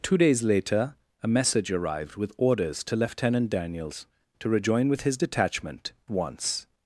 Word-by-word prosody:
Two 190 - +3
days 150 -9 +6
later 110 +4 +1 0.3
a - - -5
message 115 -4 +3
arrived 75 -5 -3
with 105 0 -5
orders 125 - +1
to 115 - -2
Lieutenant 120 0 0
Daniels 85 -4 -5 0.3
to - - -3
rejoin 110 +4 +2
with 140 - +1
his 140 -2 0
detachment - - -2 0.2
once. - - -2
110 Hz, 150 wpm, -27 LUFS, 95-125 Hz, 0.3 s, days